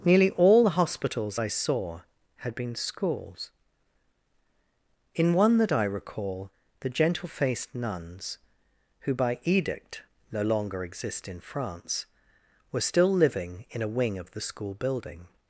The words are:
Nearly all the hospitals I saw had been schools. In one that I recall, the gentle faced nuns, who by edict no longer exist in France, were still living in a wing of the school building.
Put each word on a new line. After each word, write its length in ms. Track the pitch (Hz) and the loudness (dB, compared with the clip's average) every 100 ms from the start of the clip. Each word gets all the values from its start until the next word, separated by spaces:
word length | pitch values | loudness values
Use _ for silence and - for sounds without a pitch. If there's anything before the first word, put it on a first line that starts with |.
Nearly 280 | 175 185 190 | 6 6 4
all 340 | - 180 226 | 6 8 8
the 140 | 226 165 | 6 4
hospitals 640 | 165 - - - 107 104 | 0 0 -4 -2 -4 -2
I 100 | 110 | -2
saw 540 | - - 127 90 85 _ _ _ _ | -2 -2 -2 -2 -8 _ _ _ _
had 160 | 127 | -8
been 220 | 117 123 120 | -6 -8 -6
schools. 720 | - - 185 117 92 92 - _ _ _ _ _ _ _ _ _ _ _ _ _ _ _ _ | -10 -4 -2 -2 -8 -14 -18 _ _ _ _ _ _ _ _ _ _ _ _ _ _ _ _
In 200 | - 170 | 0 2
one 240 | 175 214 233 | 6 6 4
that 140 | 220 | 4
I 120 | 131 | 2
recall, 680 | 104 98 - - 98 92 95 _ _ _ | 0 -2 -8 -6 -6 -6 -10 _ _ _
the 80 | 131 | -6
gentle 400 | 120 160 175 170 | 2 2 2 -8
faced 440 | - 135 120 - | -2 -2 -2 -6
nuns, 640 | 123 117 90 85 90 - - _ _ _ _ _ _ | -6 -4 -4 -8 -12 -12 -14 _ _ _ _ _ _
who 120 | - | -4
by 260 | 127 123 123 | 0 0 0
edict 580 | - 190 143 80 _ - - _ _ | 0 0 0 -6 _ -20 -20 _ _
no 100 | 107 | -2
longer 420 | 107 110 104 95 | 0 0 0 -6
exist 440 | 90 92 113 - - | -8 -8 -8 -8 -12
in 120 | 87 | -14
France, 680 | - 147 117 85 - - - _ _ _ _ _ _ | -10 -6 -6 -8 -8 -8 -8 _ _ _ _ _ _
were 100 | 123 | -4
still 300 | - 175 185 | 0 2 4
living 540 | 190 151 101 87 90 - | 6 4 2 -8 -12 -12
in 120 | 117 | -6
a 60 | 110 | -4
wing 300 | 117 120 95 | -2 -2 -2
of 140 | 85 | -8
the 100 | 107 | -10
school 320 | - - 101 | -10 -8 -10
building. 540 | 101 131 131 - 85 87 _ | -4 -4 -4 -8 -14 -18 _